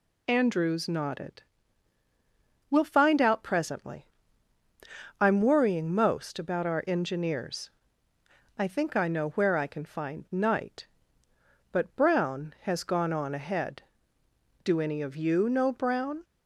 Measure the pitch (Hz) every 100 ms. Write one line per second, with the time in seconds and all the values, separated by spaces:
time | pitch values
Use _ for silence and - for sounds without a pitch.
0 | _ _ - 247 247 190 165 165 175 165
1 | 143 - - - _ _ _ _ _ _
2 | _ _ _ _ _ _ _ 285 311 285
3 | 302 302 240 220 - 180 160 143 131 135
4 | _ _ _ _ _ _ _ _ - -
5 | - _ 202 202 220 302 233 170 160 185
6 | 214 127 - - 165 175 175 160 - 175
7 | 175 180 170 139 78 - - _ _ _
8 | _ _ _ _ _ - 190 285 302 220
9 | 170 165 151 - 202 170 143 156 156 -
10 | 143 156 - 185 220 208 - - - _
11 | _ _ _ _ _ _ _ 185 175 -
12 | 302 311 143 135 151 - - 170 - 175
13 | 170 160 139 143 143 190 135 139 _ _
14 | _ _ _ _ _ _ - 165 156 151
15 | 143 147 160 170 220 262 262 254 247 254
16 | 269 302 - _